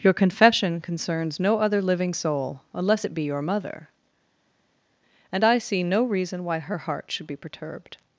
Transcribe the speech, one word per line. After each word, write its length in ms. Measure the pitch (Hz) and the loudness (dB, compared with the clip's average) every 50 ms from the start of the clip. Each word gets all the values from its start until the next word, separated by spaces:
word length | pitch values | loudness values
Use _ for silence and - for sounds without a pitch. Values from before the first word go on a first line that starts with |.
Your 120 | - 190 180 | 6 4 6
confession 680 | - - 185 - - - 233 226 - 214 175 170 170 | 6 4 2 6 6 6 6 6 4 -2 -2 -2 -4
concerns 580 | - - 170 160 - - 165 165 165 160 147 - | -4 -6 -6 -4 -4 -4 -2 -2 -2 -4 -2 0
no 200 | 180 196 220 214 | 0 2 2 2
other 200 | 214 208 208 202 | 2 2 2 0
living 360 | 190 185 185 175 185 180 175 | 2 2 0 0 0 -2 -2
soul, 500 | - - 165 151 139 135 131 147 135 _ _ - | -2 -2 -2 0 0 -2 -4 -6 -10 _ _ -6
unless 320 | - 180 190 214 208 - | -2 2 2 2 2 0
it 120 | - 160 | -4 -4
be 80 | 160 151 | -4 -4
your 180 | 147 143 143 | -2 -2 -2
mother, 480 | 147 165 196 214 170 - - - 156 _ _ _ _ _ _ _ _ _ _ _ _ _ _ _ _ _ _ _ _ _ _ _ _ _ _ _ _ _ | -2 -2 -2 -4 -4 -8 -12 -12 -16 _ _ _ _ _ _ _ _ _ _ _ _ _ _ _ _ _ _ _ _ _ _ _ _ _ _ _ _ _
and 140 | - 190 214 | 0 4 4
I 120 | 220 240 | 4 4
see 280 | 240 - - 202 185 180 | 4 0 -2 -2 0 2
no 180 | 175 185 214 254 | 2 2 2 2
reason 400 | 247 208 185 185 170 185 180 180 | 2 0 0 -2 -2 -4 -6 -4
why 160 | 175 165 160 | -4 -4 -4
her 200 | 143 151 165 160 | -4 -6 -8 -6
heart 260 | - - 147 143 - | -4 -4 -6 -6 -6
should 200 | - - - 151 | -8 -10 -10 -8
be 100 | 156 143 | -10 -10
perturbed. 600 | - - 151 - - 156 156 - 139 170 - - - _ _ _ | -10 -10 -16 -14 -12 -12 -10 -10 -12 _ -16 -20 -20 _ _ _